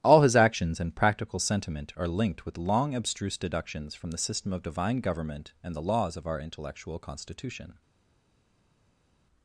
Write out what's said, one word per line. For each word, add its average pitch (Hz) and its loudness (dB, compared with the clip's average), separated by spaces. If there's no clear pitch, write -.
All 147 10
his 120 6
actions 110 6
and 85 -2
practical - 2
sentiment 87 -4
are 87 -2
linked 90 -2
with - -8
long 113 0
abstruse 104 -4
deductions 80 -6
from - -10
the 82 -6
system - -4
of 90 -4
divine 90 -2
government 78 -4
and 87 -8
the 76 -6
laws 92 -2
of 76 -12
our 80 -2
intellectual 78 -10
constitution. - -12